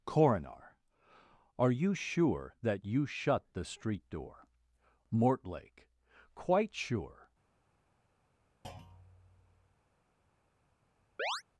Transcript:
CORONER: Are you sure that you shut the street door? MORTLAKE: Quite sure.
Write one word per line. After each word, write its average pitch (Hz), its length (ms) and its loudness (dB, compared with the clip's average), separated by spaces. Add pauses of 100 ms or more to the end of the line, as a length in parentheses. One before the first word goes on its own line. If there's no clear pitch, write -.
CORONER: 110 720 2 (800)
Are 127 120 4
you 160 220 2
sure 104 680 0
that 101 240 0
you 131 180 2
shut - 480 -2
the 90 100 -6
street - 460 -6
door? - 380 -12 (640)
MORTLAKE: 113 760 -2 (440)
Quite 208 400 0
sure. - 560 -6 (4000)